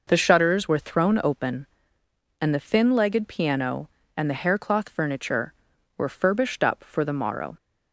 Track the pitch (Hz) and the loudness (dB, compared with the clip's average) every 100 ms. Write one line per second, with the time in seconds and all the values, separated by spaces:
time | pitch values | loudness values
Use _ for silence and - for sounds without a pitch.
0 | - 170 - 175 165 190 190 151 - - | 2 2 6 4 4 0 0 -2 0 0
1 | 180 220 147 139 127 127 139 _ _ _ | 2 2 0 -2 -4 -6 -10 _ _ _
2 | _ _ _ _ 156 147 - 220 240 254 | _ _ _ _ -2 -2 0 2 4 2
3 | 208 226 214 - 156 135 127 131 151 _ | 2 0 -4 -4 -2 0 -2 -6 -10 _
4 | _ - 151 135 180 202 - 208 - - | _ -4 -4 -2 0 -2 0 -2 -2 -4
5 | 151 135 - 120 - _ _ _ _ - | -4 -4 -4 -4 -4 _ _ _ _ -6
6 | 139 - 185 208 254 - 131 - - - | -6 0 0 2 -4 0 -2 -2 -6 -4
7 | 147 143 107 - 76 - _ _ _ | -2 -2 -4 -6 -10 -12 _ _ _